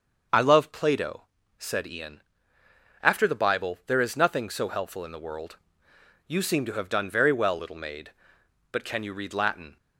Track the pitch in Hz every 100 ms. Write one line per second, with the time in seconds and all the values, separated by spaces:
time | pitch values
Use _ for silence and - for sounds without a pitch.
0 | _ _ _ 113 127 151 139 - 156 131
1 | 80 - _ _ _ _ - 104 87 82
2 | 78 76 _ _ _ _ _ _ _ _
3 | - 208 208 127 104 95 92 90 - 131
4 | 120 139 170 139 104 - 104 101 92 95
5 | 85 82 80 78 80 - _ _ _ _
6 | - _ _ 165 185 156 117 107 95 107
7 | 98 104 143 127 101 85 80 80 78 73
8 | 78 _ _ _ _ _ _ 123 - 117
9 | 104 98 98 101 104 92 78 - _